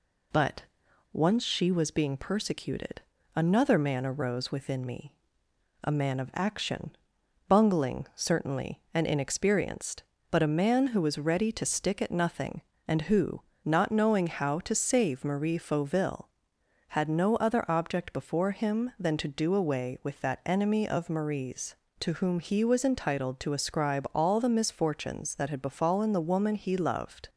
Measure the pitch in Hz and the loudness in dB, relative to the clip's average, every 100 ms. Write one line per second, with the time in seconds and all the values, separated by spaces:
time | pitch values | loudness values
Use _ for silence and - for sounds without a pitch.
0 | _ _ _ 160 143 - - _ _ _ | _ _ _ 0 0 -4 -20 _ _ _
1 | _ - 160 233 - - 175 180 151 - | _ 2 2 2 0 0 2 2 0 0
2 | 147 139 - 202 - - - - - - | -2 -4 -4 -4 -4 -6 -6 -6 -6 -12
3 | _ _ _ - 165 214 277 190 143 127 | _ _ _ 0 4 4 6 4 4 0
4 | 131 127 127 123 - 139 - 131 127 120 | -2 -2 -2 -2 -4 -6 -4 -4 -4 -8
5 | 139 _ _ _ _ _ _ _ - 147 | -14 _ _ _ _ _ _ _ -2 0
6 | 139 131 135 - 196 - - - - - | 0 -2 -4 -2 -2 -2 -6 -6 -8 -14
7 | _ _ _ _ _ 190 220 180 131 127 | _ _ _ _ _ 6 8 4 0 -2
8 | 131 - - 165 - 135 - - _ 165 | -10 -8 0 0 0 -4 -6 -10 _ -2
9 | 160 147 135 - 190 202 53 53 - - | 0 0 -2 0 2 2 0 -6 -10 -12
10 | _ _ _ 165 156 156 208 254 269 220 | _ _ _ 2 2 2 2 2 2 2
11 | 151 151 151 175 220 - - - 180 196 | 0 0 0 0 0 -2 -4 -2 -2 -2
12 | - 175 170 - 135 - _ _ - 160 | -2 0 0 -2 -6 -8 _ _ -2 -2
13 | 156 208 156 - _ _ 151 160 - 220 | 2 2 2 -4 _ _ 0 2 2 2
14 | 220 208 170 - 143 151 - 220 - 254 | 4 2 0 -2 -2 -2 -2 -2 2 2
15 | 196 127 143 143 156 165 - 151 143 180 | 2 -2 -4 -2 -2 -4 -2 -2 0 0
16 | 170 - - _ _ _ _ _ _ 156 | 0 -6 -16 _ _ _ _ _ _ -2
17 | 151 160 196 233 220 240 - 165 170 180 | 0 2 2 2 2 0 0 -2 0 -4
18 | - 147 - 160 190 196 214 220 247 - | -4 -10 -4 -2 0 0 -2 -2 -4 -4
19 | 170 151 151 - 156 196 165 131 127 131 | -2 -2 -4 -2 0 2 2 -2 -4 -6
20 | 143 - 131 - - 185 208 214 214 175 | -8 -4 -4 -2 0 0 2 0 0 -2
21 | 170 160 151 143 131 - - - _ _ | -2 -2 -2 -4 -6 -8 -12 -14 _ _
22 | - 160 185 175 - 202 226 247 269 254 | -6 -2 0 -2 0 0 4 4 2 0
23 | - 139 131 131 160 143 - 165 147 139 | 0 0 -2 -4 -4 -2 -2 0 0 0
24 | 135 - 165 214 247 226 214 - 160 147 | -2 0 2 2 2 2 0 0 0 0
25 | - - - - 139 139 135 - 165 190 | -6 -6 -8 -4 -4 -4 -6 -2 0 2
26 | 220 202 160 185 214 208 - 185 151 107 | 2 0 0 0 0 -2 -2 0 0 -2
27 | 60 - - | -6 -14 -20